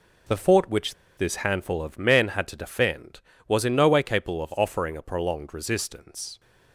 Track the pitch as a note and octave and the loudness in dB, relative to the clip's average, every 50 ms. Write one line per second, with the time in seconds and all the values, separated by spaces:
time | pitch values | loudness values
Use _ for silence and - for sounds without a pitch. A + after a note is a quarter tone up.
0 | _ _ _ _ _ - A2 G2+ - - F#3+ F#3+ - - G#2+ G#2+ - - - _ | _ _ _ _ _ -4 -4 0 4 6 6 6 4 2 -2 -2 -2 -2 -12 _
1 | _ _ _ _ F#2+ E2+ - - - G2+ G2 F#2 - - F2+ E2 D#2 D#2 - - | _ _ _ _ -2 -2 -2 -2 -2 0 0 0 -2 -4 -4 -4 -4 -6 -8 -2
2 | F#2+ A#2 C3+ B2+ A2+ G2+ F#2+ G2 - - - - - - - - B2+ G2+ D2+ D2 | 2 4 4 4 4 2 -2 -4 -4 -4 -8 -12 -12 -10 0 0 0 0 0 -6
3 | - - - - _ _ _ _ _ - G#2+ A2 G#2+ - B2 C3+ D3 D#3 D3+ D3 | -12 -20 -20 -20 _ _ _ _ _ 0 0 2 2 2 4 4 6 6 6 4
4 | C3 - A2+ G2+ - - F2 D#2+ D#2+ - - - G#2 - - - F2 D#2+ D#2 D#2 | 2 2 -2 -2 -2 -2 -4 -4 -6 -4 0 -2 -2 0 0 -4 -4 -2 -4 -8
5 | - - F2+ F2 E2+ F2 E2 D2+ D2 - - D#2 D2+ - A2+ G#2 - - - - | -10 -6 -4 -2 0 -2 -2 -4 -6 -12 -10 -10 -4 -4 -2 -4 -4 -8 -12 -18
6 | - - - - - - - _ _ _ _ _ _ _ | -20 -18 -14 -14 -14 -14 -14 _ _ _ _ _ _ _